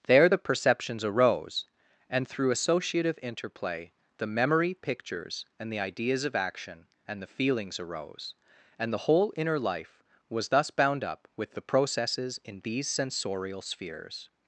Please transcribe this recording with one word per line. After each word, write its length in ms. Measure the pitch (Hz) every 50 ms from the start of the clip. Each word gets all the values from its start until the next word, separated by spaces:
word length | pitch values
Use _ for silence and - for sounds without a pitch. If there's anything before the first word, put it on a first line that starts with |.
| -
There 220 | - 123 135 165
the 100 | 180 190
perceptions 640 | - _ - 135 - - 131 123 - - - 120 110 107
arose 640 | 104 101 120 127 120 98 78 - - - - - _ _ _ _ _ _ _ _ _
and 180 | 127 127 131
through 240 | - - - 135 127
associative 680 | 120 - - - 165 180 175 - - 170 165 165 156 -
interplay 680 | - 120 113 - - 107 _ - - 90 87 82 85 85 _ _ _ _ _
the 100 | - 113
memory 460 | 107 107 117 123 143 156 160 170 180 185
pictures 720 | _ - - 123 - _ - - 87 82 85 - - - _ _ _
and 120 | 110 113
the 80 | 110 104
ideas 440 | 98 98 90 - 117 123 131 131 139
of 120 | 143 120
action 520 | 107 95 92 - - - 98 87 85 85 _ _ _ _
and 140 | - 107 101
the 60 | 95
feelings 520 | - - - 131 135 131 117 101 92 - -
arose, 560 | 90 82 85 78 76 - - - - - - _ _ _ _ - _ _ _
and 160 | - 113 113 113
the 120 | 104 -
whole 280 | - 156 175 202 220 -
inner 220 | - 160 165 160 147
life 440 | 117 101 90 82 82 - _ _ _ _ _ _ _ _
was 200 | 113 113 107 -
thus 200 | 131 139 151 -
bound 340 | _ - 139 139 139 139 123
up 240 | 87 78 _ _ - _
with 180 | - 107 - -
the 80 | -
processes 760 | - - - 135 139 131 - - 117 - - - 127 127 123 - _
in 160 | - 101 95
these 280 | - 113 113 127 143
sensorial 760 | - - - 139 117 - - - 101 98 95 95 95 95 95
spheres. 680 | - - - _ 98 82 80 78 85 85 - - - _ _ _ _